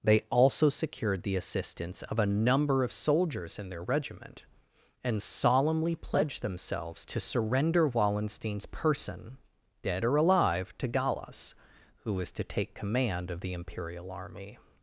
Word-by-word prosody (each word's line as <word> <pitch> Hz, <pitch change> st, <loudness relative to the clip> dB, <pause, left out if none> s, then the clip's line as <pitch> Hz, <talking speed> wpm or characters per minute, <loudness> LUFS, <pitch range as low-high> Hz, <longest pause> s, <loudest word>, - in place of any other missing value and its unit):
They 110 Hz, 0 st, +4 dB
also 135 Hz, +4 st, +5 dB
secured 110 Hz, -, -1 dB
the 100 Hz, -2 st, -3 dB
assistance 90 Hz, -1 st, 0 dB
of 110 Hz, -, -5 dB
a 105 Hz, -, +3 dB
number 130 Hz, +7 st, +2 dB
of 125 Hz, -, -3 dB
soldiers 150 Hz, -, +2 dB
in 100 Hz, -2 st, -9 dB
their 85 Hz, -2 st, -9 dB
regiment, -, -, -5 dB, 0.6 s
and 115 Hz, -5 st, -1 dB
solemnly 155 Hz, +10 st, +4 dB
pledged 150 Hz, -2 st, -2 dB
themselves 85 Hz, -3 st, -3 dB
to -, -, -4 dB
surrender 145 Hz, +9 st, +3 dB
Wallenstein's 105 Hz, -3 st, 0 dB
person, 140 Hz, -5 st, -1 dB, 0.5 s
dead 90 Hz, +5 st, -2 dB
or 125 Hz, +5 st, +2 dB
alive, 150 Hz, -, +2 dB
to 130 Hz, -, -4 dB
Gallas, 130 Hz, +2 st, -2 dB, 0.5 s
who 110 Hz, -, -4 dB
was 90 Hz, -5 st, -2 dB
to -, -, -4 dB
take -, -, -5 dB
command 100 Hz, -5 st, -3 dB
of 85 Hz, +1 st, -7 dB
the 95 Hz, -1 st, -6 dB
imperial 85 Hz, +1 st, -9 dB
army. 100 Hz, +2 st, -12 dB
110 Hz, 140 wpm, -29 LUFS, 95-135 Hz, 0.6 s, also